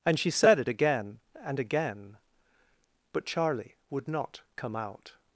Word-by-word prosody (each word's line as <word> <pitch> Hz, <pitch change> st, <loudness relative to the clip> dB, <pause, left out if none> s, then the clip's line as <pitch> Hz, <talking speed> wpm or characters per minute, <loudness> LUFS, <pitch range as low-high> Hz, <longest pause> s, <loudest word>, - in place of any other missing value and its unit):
And 165 Hz, -1 st, +4 dB
she 175 Hz, -, +2 dB
said 215 Hz, +5 st, +8 dB
it -, -, -3 dB
again 120 Hz, -4 st, +1 dB, 0.3 s
and 140 Hz, 0 st, -4 dB
again. 110 Hz, -7 st, -3 dB, 1.0 s
But -, -, -3 dB
Charlie 155 Hz, -10 st, -2 dB
would 140 Hz, 0 st, -6 dB
not 155 Hz, -3 st, -5 dB
come 120 Hz, -4 st, -7 dB
out. 110 Hz, -3 st, -9 dB
135 Hz, 145 wpm, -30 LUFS, 110-155 Hz, 1.0 s, said